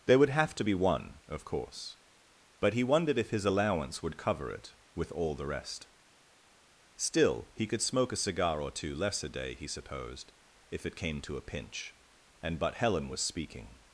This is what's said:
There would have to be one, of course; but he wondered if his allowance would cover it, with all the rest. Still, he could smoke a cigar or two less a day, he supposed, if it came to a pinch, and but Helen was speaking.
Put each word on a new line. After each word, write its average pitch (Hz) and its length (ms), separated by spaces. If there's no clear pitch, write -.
There 127 140
would 143 100
have 151 260
to - 80
be 104 100
one, 87 420
of 76 180
course; - 520
but 104 140
he 123 100
wondered 147 340
if 110 120
his 104 140
allowance 95 580
would 80 140
cover 73 340
it, - 240
with - 180
all 80 220
the 69 120
rest. - 420
Still, 90 580
he 110 120
could 113 160
smoke 127 300
a 107 40
cigar 85 440
or 71 100
two 73 240
less 95 300
a 76 40
day, 65 260
he 78 120
supposed, 65 680
if - 160
it 85 100
came 78 260
to 73 140
a - 60
pinch, - 520
and 82 160
but 82 180
Helen 90 320
was 65 120
speaking. - 600